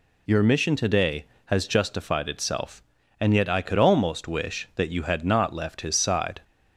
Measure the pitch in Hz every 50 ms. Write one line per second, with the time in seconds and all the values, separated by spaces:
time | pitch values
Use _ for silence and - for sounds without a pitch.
0 | _ _ _ _ _ - 107 104 104 110 135 143 - 170 156 - 120 104 101 101
1 | 95 80 73 73 - _ _ _ _ - 101 95 90 - - 107 98 - - 95
2 | - - 85 76 76 76 73 - - - 71 - - - - - _ _ _ _
3 | _ _ _ _ 110 104 104 104 101 87 90 95 92 - - 98 120 180 202 151
4 | 98 82 78 - - - 82 78 80 80 - - - _ _ - 90 80 87 87
5 | 80 92 87 80 80 92 107 113 98 - - 82 80 80 - - - 80 - -
6 | - 104 92 82 82 85 95 - _ _ _ _ _ _ _